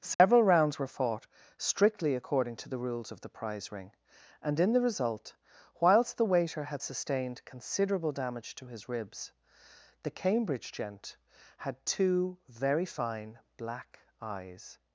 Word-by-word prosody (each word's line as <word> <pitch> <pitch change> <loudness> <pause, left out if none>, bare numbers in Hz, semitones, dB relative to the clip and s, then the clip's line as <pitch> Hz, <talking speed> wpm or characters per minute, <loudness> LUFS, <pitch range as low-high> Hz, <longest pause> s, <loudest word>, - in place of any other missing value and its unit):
Several 230 +7 +7
rounds 160 -8 +5
were 135 - -1
fought, 120 -5 -3 0.3
strictly 200 -9 +3
according 125 -1 -1
to - - -11
the 130 - -4
rules 120 -2 -5
of - - -13
the - - -11
Prize 105 -4 -7
Ring, 95 -2 -11 0.5
and 150 +1 -1
in 190 +7 +5
the 250 - +5
result, 130 - -2 0.4
whilst 205 +8 +6
the 230 - +4
waiter 170 -6 +2
had 145 -2 -7
sustained 130 -2 -4
considerable 165 - -1
damage 125 -4 -6
to 130 - -13
his 115 -4 -12
ribs, 120 -5 -6 0.7
the - - -4
"Cambridge 185 - -1
gent" 100 -1 -9 0.4
had 130 +2 -7
two 185 -1 +2
very 135 +7 0
fine 115 -8 -6 0.2
black 115 +2 -9 0.2
eyes. 95 -5 -10
135 Hz, 145 wpm, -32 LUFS, 115-180 Hz, 0.7 s, Several